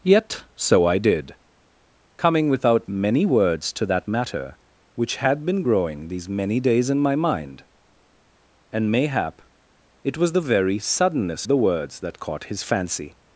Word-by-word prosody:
Yet 205 +4 +4
so 85 - +4
I 85 +2 +3
did, 95 - 0 0.8
coming 160 -3 +3
without 120 -4 +3
many 105 - +1
words 80 - +2
to 110 - -2
that 90 0 -1
matter 105 - -4 0.4
which 120 0 -2
had 140 +3 0
been 185 +1 0
growing 80 - -1
these 90 0 -8
many 100 +4 -1
days 125 0 +2
in 140 - +1
my 140 -1 +2
mind, 80 - -2 1.1
and 110 -1 0
mayhap 130 - -1 0.6
it 135 - -3
was 170 0 +1
the 185 - +3
very 100 - +1
suddenness 110 - 0
the 140 - +4
words 125 - 0
that - - -9
caught - - -8
his - - -6
fancy. 85 -5 -3
115 Hz, 155 wpm, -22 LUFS, 90-145 Hz, 1.1 s, Yet